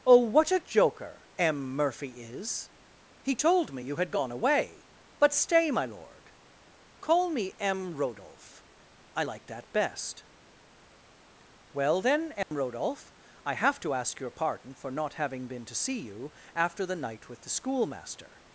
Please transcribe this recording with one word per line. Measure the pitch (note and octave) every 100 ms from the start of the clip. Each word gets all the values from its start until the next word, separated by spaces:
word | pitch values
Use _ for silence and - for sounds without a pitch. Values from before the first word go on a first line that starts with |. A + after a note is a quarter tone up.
"Oh, | - B3
what | A#3 G#3+ G#3
a | F#4
joker | - A3 E3 - F#2 - - -
M. | E3 C#3+ C3+
Murphy | C3+ D3 - C3+ B2
is! | A2+ B2+ A3+ - - - - - - -
He | -
told | B3+ D#4 F#4 A3+
me | C3+
you | B2 C#3+
had | F3+
gone | D3+ B2+
away. | B2 A#3 C#4+ A2+ - - - - -
But | C#4+
stay, | - - E4 E4
my | A3
lord" | B2+ G2 D#2 - - - - - - - - -
"Call | - E4+ F4+
me | D4 F#3+ -
M. | G3 F#3+ F#3
Rodolph; | D3 C3+ G#2 F2 - - - - - - - - D#3+
I |
like | C#3+ A2 -
that | A2+ -
best." | G#3 F#3+ - - - - - - - - - - - - - - - - - -
"Well, | C#3 C#3 F3+
then, | A3 D4+ D#4+
M. | D4 F#3+ D3
Rodolph, | C3 A#2 F3+ C#4+ - - - - C#3+
I |
have | C3+ B3 F#3
to | D#3+
ask | C3 B2 -
your | B2+
pardon | - D#3+ G#2 B2
for | C3+ C3+
not | C3+ D#3
having | - C#3+ B2+ B2
been | B2
to | A2+
see | - - C4
you | A#2+ G2+ C#3+ - -
after | E3+ E3+ -
the | F3+ F3+
night | B2 A2 -
with | A#2+
the | -
Schoolmaster. | - C4 C4+ F#3 G2 - - - - -